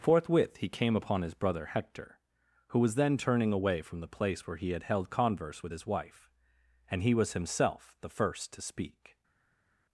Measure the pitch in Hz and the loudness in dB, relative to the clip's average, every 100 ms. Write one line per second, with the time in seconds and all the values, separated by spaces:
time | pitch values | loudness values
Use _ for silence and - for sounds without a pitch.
0 | - 165 165 165 - - 98 - 117 107 | 6 4 6 2 2 -2 -6 0 2 2
1 | - 101 85 - 98 85 76 113 - - | 0 -2 -2 -2 -2 -2 -2 -4 -4 -16
2 | - - _ _ _ _ _ 120 120 113 | -16 -20 _ _ _ _ _ 2 2 4
3 | 143 135 - 120 110 101 98 85 76 85 | 2 2 2 2 4 2 2 0 -4 -10
4 | 82 - 101 85 - 82 90 85 - 104 | -10 -2 -2 -2 -8 -6 -4 -4 -2 -2
5 | 90 - 120 92 78 - 85 82 - 98 | 0 0 2 0 -6 -10 -10 -10 -4 -4
6 | 76 - - _ _ _ _ _ _ 95 | -4 -18 -20 _ _ _ _ _ _ -2
7 | 113 117 104 95 87 - 127 - - _ | 2 2 2 -2 -6 0 0 0 -20 _
8 | 104 - 101 - - - - - 78 _ | -16 -2 -2 -2 -14 -12 -12 -8 -10 _
9 | - _ _ _ _ _ _ _ _ | -20 _ _ _ _ _ _ _ _